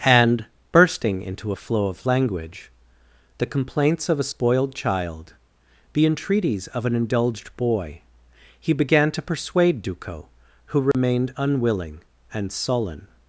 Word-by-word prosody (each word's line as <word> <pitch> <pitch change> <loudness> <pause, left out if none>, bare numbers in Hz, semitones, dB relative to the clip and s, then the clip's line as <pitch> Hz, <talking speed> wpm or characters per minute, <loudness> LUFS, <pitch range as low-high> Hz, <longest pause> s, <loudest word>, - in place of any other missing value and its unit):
And, 120 -3 +6 0.3
bursting 165 - +5
into 100 +2 -7
a 100 - -1
flow 105 0 -2
of 95 +1 -8
language, 105 -11 -1 0.7
the - - 0
complaints 145 +4 0
of 165 -3 +2
a 140 - -1
spoiled 130 +2 0
child, 85 -7 -4 0.6
the 155 +1 +4
entreaties 155 - 0
of 120 -1 -6
an 120 -1 +1
indulged 115 -2 -1
boy, 110 -11 -2 0.6
he 160 - +1
began 150 0 +4
to - - -5
persuade 170 - +1
Duco, 95 -3 -9 0.4
who 145 -1 +1
remained 130 -2 +1
unwilling 115 - -1 0.3
and 100 -3 -5
sullen. 105 - -3
125 Hz, 130 wpm, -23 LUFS, 100-145 Hz, 0.7 s, And